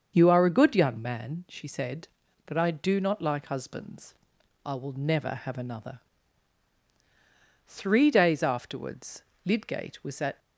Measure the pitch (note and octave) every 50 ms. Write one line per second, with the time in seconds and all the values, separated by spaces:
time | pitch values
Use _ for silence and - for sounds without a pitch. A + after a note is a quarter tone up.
0 | _ _ _ F3 E3+ F3 F3 F3 F3+ F3+ D#3+ B3 C#4+ D#4 - G3 D#3+ C3 A#2 A2+
1 | A2+ A#2+ B2 A2+ A#2 A#2+ D3+ F3 F3 _ - - - C#3+ - - C3+ B2 C3 E3
2 | - _ _ _ _ _ _ _ _ - D3 D#3+ E3+ E3+ D#3+ D3 - F#3 G3 G3
3 | F#3+ G3 G#3 - - D3+ D3 C#3+ - - C#3 C3 B2 - - A2+ - - - -
4 | - - _ _ _ _ _ _ _ _ _ _ _ C#3+ C#3 C3 B2+ C#3+ C3 C3+
5 | C#3+ D3+ D#3+ D#3 - - - A#2+ - C3+ B2 B2+ B2 B2 A#2 A2+ - A#2+ B2 A#2+
6 | _ _ _ _ _ _ _ _ _ _ _ _ _ _ _ _ _ _ _ _
7 | _ _ _ _ _ _ _ _ _ _ _ _ _ _ - - - G3 G#3 A#3+
8 | D4 D4+ - G#3 F3 E3+ D#3+ C#3 E3 C#3+ B2 B2 - _ - B2+ - C2+ - B2+
9 | - - - - _ _ _ _ _ F3+ G#3+ A3 - - - - - - - -
10 | - C#3+ C3+ - D3+ C#3 - _ _ _ _